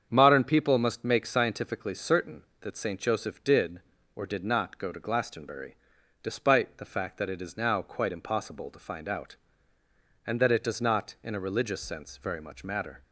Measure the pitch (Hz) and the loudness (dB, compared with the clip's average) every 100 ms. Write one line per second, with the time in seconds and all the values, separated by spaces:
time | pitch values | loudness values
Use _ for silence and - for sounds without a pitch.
0 | _ 117 139 139 123 156 147 127 117 - | _ 8 8 8 4 2 4 4 2 -2
1 | 123 120 - 127 117 101 120 110 104 90 | 2 2 2 0 0 -2 -6 -6 -6 -8
2 | - 170 - - _ _ 104 - 110 95 | 0 0 0 -16 _ _ -12 -6 -6 -2
3 | - 110 107 - - 135 85 87 _ _ | 0 0 -2 -6 4 4 4 -8 _ _
4 | _ - 98 101 98 117 90 - 95 85 | _ -12 -6 -4 0 0 -2 -6 -8 -8
5 | 104 117 - - 73 71 67 _ _ _ | -4 -4 -4 -12 -12 -12 -12 _ _ _
6 | _ _ - - - 131 - - 101 104 | _ _ -10 -2 4 4 2 -10 -6 -6
7 | 92 - 98 90 87 101 117 101 - - | -6 -6 -6 -6 -8 -4 -2 -2 -4 -4
8 | 107 87 - 107 - - 71 - - 82 | -4 -4 -4 -4 -4 -12 -12 -12 -12 -8
9 | 80 92 69 - _ _ _ _ _ _ | -6 -6 -8 -20 _ _ _ _ _ _
10 | _ _ - 117 123 113 120 107 117 107 | _ _ -6 2 4 4 2 0 2 2
11 | - - 117 104 95 104 107 90 - 80 | -2 -14 -8 -4 -2 -2 -2 -4 -6 -10
12 | 73 - 98 82 78 - 95 101 82 - | -12 -10 -8 -8 -10 -12 -6 -6 -6 -12
13 | _ | _